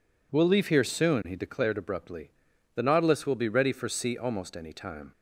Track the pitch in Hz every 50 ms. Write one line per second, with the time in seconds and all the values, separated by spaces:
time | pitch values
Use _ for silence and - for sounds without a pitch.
0 | _ _ _ _ _ _ - 151 170 175 196 208 - - 165 139 117 - - -
1 | 160 170 151 113 95 87 92 90 101 - - - 127 110 104 104 95 - 98 85
2 | - - 87 82 73 - _ _ _ _ _ _ _ _ _ - 120 135 151 170
3 | 165 160 151 - - 143 135 110 120 110 104 127 135 135 123 - - 110 - -
4 | - 123 120 - 117 127 117 98 90 - - 87 80 78 76 - - 98 82 76
5 | 71 67 _ _